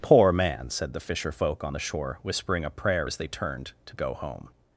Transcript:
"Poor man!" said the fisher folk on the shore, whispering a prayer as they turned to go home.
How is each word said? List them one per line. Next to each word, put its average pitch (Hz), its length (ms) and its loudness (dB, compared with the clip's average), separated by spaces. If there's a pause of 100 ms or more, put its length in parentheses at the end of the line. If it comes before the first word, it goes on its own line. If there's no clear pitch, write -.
"Poor 110 300 10
man!" 85 380 0
said - 240 -6
the - 60 -6
fisher - 320 -6
folk 76 320 -2
on 71 120 -6
the 71 60 -6
shore, 69 440 -6
whispering 90 420 -2
a 73 60 -4
prayer 87 380 0
as - 120 -6
they 80 100 -6
turned 67 460 -8 (120)
to - 100 -18
go 65 180 -4
home. 52 360 -10 (280)